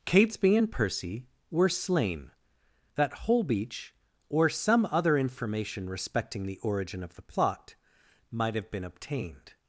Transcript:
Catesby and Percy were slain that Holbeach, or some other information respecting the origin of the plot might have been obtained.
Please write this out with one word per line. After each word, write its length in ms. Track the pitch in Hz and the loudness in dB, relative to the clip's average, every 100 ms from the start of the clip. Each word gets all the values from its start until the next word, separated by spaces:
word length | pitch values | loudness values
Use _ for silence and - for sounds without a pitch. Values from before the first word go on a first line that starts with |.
Catesby 520 | - 185 220 - 190 214 | 6 6 6 4 4 4
and 160 | 220 | 2
Percy 560 | - 101 - 90 110 127 _ _ | 2 0 0 -6 -8 -12 _ _
were 180 | 165 185 | 2 2
slain 600 | - - 175 104 80 67 _ _ _ _ _ _ - | 0 0 0 0 -4 -10 _ _ _ _ _ _ -2
that 160 | 143 - - | -2 -2 2
Holbeach, 680 | 240 165 104 120 - - _ _ _ _ | 2 2 0 -2 -10 -16 _ _ _ _
or 220 | 151 160 | 2 2
some 380 | - - 233 214 | 0 2 2 2
other 260 | 160 165 143 | 2 2 2
information 720 | 131 127 113 107 104 - 92 | 2 -2 -4 -2 -4 -6 -8
respecting 580 | 92 - 123 - 104 98 | -8 -4 -4 -4 -6 -6
the 140 | 95 | -4
origin 420 | 110 101 92 92 | -2 -2 -4 -8
of 120 | 90 - | -10 -14
the 60 | |
plot 540 | - - 131 95 - - _ _ _ _ _ | -10 0 0 0 -16 -20 _ _ _ _ _
might 240 | 113 113 107 | -4 -2 -2
have 140 | 104 | -6
been 140 | 101 | -8
obtained. 720 | 90 - - 139 85 73 - _ | -8 -12 -8 -6 -6 -12 -20 _